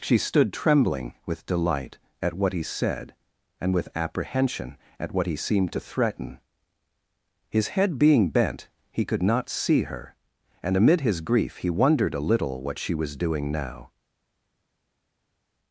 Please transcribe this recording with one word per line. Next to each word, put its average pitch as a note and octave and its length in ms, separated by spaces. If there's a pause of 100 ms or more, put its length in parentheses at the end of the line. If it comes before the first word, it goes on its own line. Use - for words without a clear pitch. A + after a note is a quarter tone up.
She - 160
stood B2 340
trembling F2+ 600 (140)
with - 180
delight E2 540 (240)
at F2+ 100
what F#2 200
he E2+ 100
said, B1+ 500 (480)
and F#2+ 100
with F2+ 240
apprehension E2 800 (240)
at - 120
what F2+ 160
he E2 80
seemed F#2+ 380
to - 60
threaten. C2 600 (1080)
His A2 200
head F#3+ 300
being C3 300
bent, D#2 380 (240)
he - 140
could - 180
not A2+ 260
see C#3+ 340
her, C2+ 320 (480)
and F#2+ 120
amid C3 260
his G2+ 200
grief F2+ 360
he F2+ 120
wondered G#2+ 460
a D2 40
little D2 420
what C#2+ 180
she - 160
was D2 200
doing D2 360
now. B1+ 400 (1800)